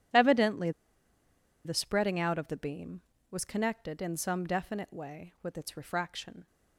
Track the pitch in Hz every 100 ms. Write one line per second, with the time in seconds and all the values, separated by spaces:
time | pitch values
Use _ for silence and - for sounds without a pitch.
0 | _ 240 247 247 214 - 170 - _ _
1 | _ _ _ _ _ _ 156 160 - 202
2 | 208 180 170 170 151 147 147 156 139 180
3 | _ _ _ 185 - 208 220 220 170 151
4 | 180 165 - 180 170 180 180 208 190 170
5 | 143 151 175 _ 175 165 - - - 175
6 | 175 - - - 180 _ _